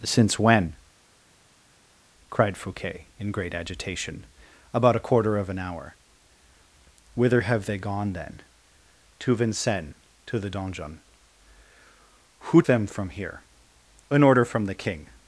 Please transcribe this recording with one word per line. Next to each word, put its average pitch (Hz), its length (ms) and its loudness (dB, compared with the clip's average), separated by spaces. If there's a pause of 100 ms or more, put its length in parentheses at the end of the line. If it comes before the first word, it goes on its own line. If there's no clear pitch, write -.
"Since - 360 2
when?" 107 360 4 (1500)
cried 101 260 0
Fouquet, - 520 -12 (100)
in 101 140 -6
great 87 220 -6
agitation. 90 680 -10 (480)
"About 120 240 4
a 113 100 -6
quarter 110 300 2
of 98 140 -4
an 92 80 -6
hour." 87 400 -10 (1160)
"Whither 120 260 4
have 104 240 0
they 104 100 -4
gone, 101 380 -6
then?" 82 260 -12 (760)
"To 123 180 0
Vincennes, 104 580 -2 (340)
to 117 120 -4
the 98 100 -6
donjon." 87 500 -10 (1400)
"Who - 240 6
them 113 220 2
from 95 240 -8
here?" 95 320 -12 (680)
"An 143 140 6
order 127 220 8
from 110 180 -2
the 98 100 -4
king." 82 360 -8 (180)